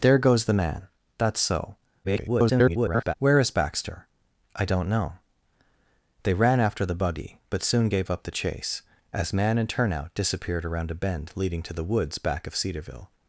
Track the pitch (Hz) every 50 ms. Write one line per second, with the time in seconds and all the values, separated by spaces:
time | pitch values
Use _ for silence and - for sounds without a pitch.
0 | - 127 135 135 131 131 123 117 113 - 104 101 87 78 71 - - - _ _
1 | _ _ _ - 117 110 - - - - 92 80 - - - _ _ _ _ _
2 | _ 98 98 - - - 120 117 120 113 127 123 123 127 85 110 117 95 82 -
3 | - - 80 _ 135 139 143 143 127 - - 92 76 71 - - - - 80 -
4 | - _ _ _ _ _ _ _ _ _ _ - 101 95 95 92 85 92 110 113
5 | 98 76 85 - _ _ _ _ _ _ _ _ _ _ _ _ _ _ _ _
6 | _ _ _ _ _ 104 90 92 113 120 131 127 113 104 - - 101 90 87 87
7 | 98 87 80 76 - - - _ _ _ - 92 - - - 120 113 107 98 95
8 | 92 - 90 - _ - - - - 90 - - - - - - _ _ _ _
9 | _ _ - - 92 - - 98 101 107 113 117 113 110 - - 123 104 85 71
10 | 73 85 _ - 95 - - - - - 87 85 80 82 85 82 82 80 82 82
11 | - 98 90 76 76 - - 92 95 92 85 85 87 - 85 82 80 90 110 110
12 | 82 73 - - - 82 71 76 - 71 - - - 95 85 78 76 - 64 60
13 | 95 - _ _ _